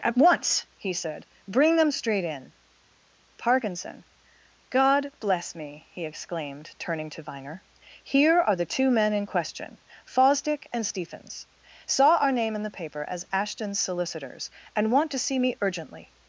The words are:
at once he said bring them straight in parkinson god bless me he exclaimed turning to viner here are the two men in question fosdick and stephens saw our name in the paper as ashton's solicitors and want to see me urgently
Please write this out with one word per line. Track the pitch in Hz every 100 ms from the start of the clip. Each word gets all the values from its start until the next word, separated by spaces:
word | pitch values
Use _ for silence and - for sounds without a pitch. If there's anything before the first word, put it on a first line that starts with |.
at | 240 233
once | 330 311 - - -
he | _ 190
said | 175 160 151 - _ -
bring | 208 311
them | 330 311
straight | - 233 208
in | 170 143 143 _ _ _ _ _ _ _ _ -
parkinson | 233 262 226 175 - - - _ _ _ _ _ _
god | 262 269 277 277 _
bless | 208 175 -
me | 170 147 147 _
he | - 156
exclaimed | 151 - 170 143 139 151 -
turning | - 160 156
to | 156
viner | 156 139 135 180 _ _ - -
here | - 277 302 339
are | 311 180
the |
two | 170 - 269
men | 240 214
in | 208 202
question | 185 156 - - - _ - -
fosdick | - 262 285 302 294 -
and | 240 214
stephens | 196 170 - - - - _ - - -
saw | - 277 330
our | 277
name | 254 220 214
in |
the | 214
paper | - 160 147
as | - 180 -
ashton's | 190 208 - 214 202
solicitors | - 175 175 156 135 - - - -
and | - 220
want | 254 311
to | 262
see | - 269
me | 254 -
urgently | 196 180 156 165 165 _